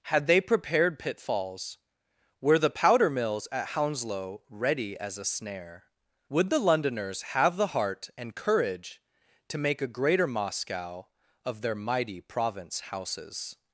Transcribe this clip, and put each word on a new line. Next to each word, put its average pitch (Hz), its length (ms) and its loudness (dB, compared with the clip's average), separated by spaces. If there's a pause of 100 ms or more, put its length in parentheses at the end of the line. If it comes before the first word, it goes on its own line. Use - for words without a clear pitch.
Had 147 240 8
they 175 140 8
prepared 170 580 2
pitfalls? 98 760 -4 (640)
Were 151 180 6
the 151 100 4
powder 202 400 6
mills 113 420 -2
at 123 180 -4
Hounslow 117 800 -4
ready 110 500 -2
as 98 180 -8
a 98 80 -10
snare? 90 600 -8 (440)
Would 180 200 0
the 311 80 2
Londoners 143 640 0
have 165 340 0
the 196 120 0
heart 104 480 -4
and 120 180 -12
courage 110 680 -2 (460)
to 151 100 -8
make 147 240 -2
a 131 60 -2
greater 147 380 2
Moscow 95 840 -6 (360)
of 110 180 -6
their 113 140 -2
mighty 107 440 -4
province 101 600 -6
houses? - 760 -10 (180)